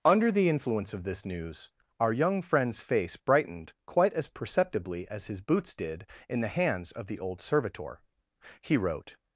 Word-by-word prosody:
Under 225 +5 +7
the 200 -4 +5
influence 120 -9 -1
of 95 - -9
this 95 +1 -6
news 85 -4 -8 0.3
our 115 -1 +4
young 175 +11 +2
friend's 145 -9 +2
face - - 0
brightened 85 -2 +2
quite 185 +3 +4
as 155 - -2
perceptibly 95 - -1
as 105 -2 -7
his 105 -3 -7
boots 175 - 0
did 80 +3 -7 0.2
in 120 - -1
the 110 - -3
hands 155 - +1
of 115 - -9
the 105 +1 -7
old 95 -1 -6
servitor. 150 +11 -1 0.6
He - - +3
wrote - - -4
115 Hz, 175 wpm, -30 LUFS, -, 0.6 s, Under